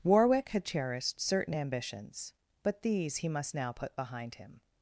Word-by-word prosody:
Warwick 235 +8 +7
had 205 -4 -1
cherished 130 -5 -1
certain 190 -4 +2
ambitions, 125 -8 -5 0.3
but 205 +1 -1
these 185 - +1
he 165 - -2
must 145 -2 -2
now 125 -5 -2
put - - -9
behind 120 -3 -7
him. - - -18
150 Hz, 160 wpm, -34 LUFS, 125-200 Hz, 0.3 s, Warwick